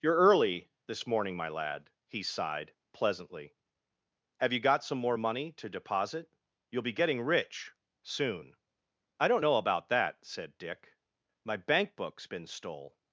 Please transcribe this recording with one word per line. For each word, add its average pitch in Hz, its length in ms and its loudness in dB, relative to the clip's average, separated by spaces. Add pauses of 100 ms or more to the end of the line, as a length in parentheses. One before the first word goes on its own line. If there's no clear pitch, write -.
"You're 160 140 4
early, 147 520 6 (180)
this - 180 -8
morning, 104 300 0
my 82 120 -4
lad," 76 440 -6 (160)
he 101 160 -8
sighed, 78 500 -6 (180)
pleasantly. 87 600 -4 (840)
"Have 127 120 2
you 123 80 -2
got 135 240 2
some 139 140 -4
more 120 180 0
money 117 400 -2
to 113 160 -12
deposit? 101 640 -4 (380)
You'll 120 120 -2
be 117 100 -4
getting 147 280 0
rich, - 520 -2 (320)
soon." 90 500 -4 (640)
"I 156 80 2
don't 214 160 4
know 151 160 4
about 95 320 2
that," 110 380 0
said - 320 -12
Dick. - 400 -12 (480)
"My 110 100 -4
bank 165 400 0
book's 85 300 -8
been 85 240 -10
stole." 73 500 -12 (140)